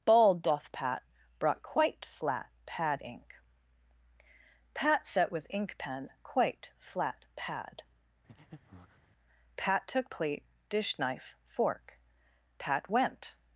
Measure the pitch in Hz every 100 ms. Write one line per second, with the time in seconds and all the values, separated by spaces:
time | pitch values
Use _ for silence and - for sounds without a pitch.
0 | - 226 214 175 170 147 - - 131 -
1 | _ _ _ _ 156 - - 277 311 -
2 | - - 151 123 - _ - - 160 143
3 | 120 120 - - _ _ _ _ _ _
4 | _ _ - _ _ _ _ - 294 311
5 | - 190 175 165 - 202 202 - 147 131
6 | 135 _ - - 196 - - _ - 180
7 | 147 - _ - - 143 - - - _
8 | _ _ - 110 - 156 _ 90 87 _
9 | _ _ _ _ _ - - 190 - 254
10 | 254 - 156 147 _ _ _ 208 208 -
11 | 127 - - - - - 202 - - -
12 | _ _ _ _ _ _ - 139 - 226
13 | 233 - - _ _